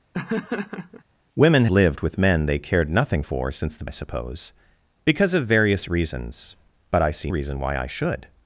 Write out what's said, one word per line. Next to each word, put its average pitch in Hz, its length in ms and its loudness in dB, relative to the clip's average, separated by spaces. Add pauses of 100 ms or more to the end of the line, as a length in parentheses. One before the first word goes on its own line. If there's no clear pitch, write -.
(1400)
Women 143 340 6
lived 92 320 4
with 80 160 -2
men 92 260 4
they 73 140 0
cared 80 320 0
nothing 92 320 0
for 67 320 -4
since 78 260 -6
the - 80 -12
I - 40 -10
suppose, - 600 -10 (540)
because 170 280 2
of 147 140 0
various 104 400 4
reasons 73 720 -4 (340)
but 87 100 2
I 78 100 2
see 76 200 -4
reason 71 320 -4
why 69 160 -4
I 65 120 -4
should. - 400 -6 (180)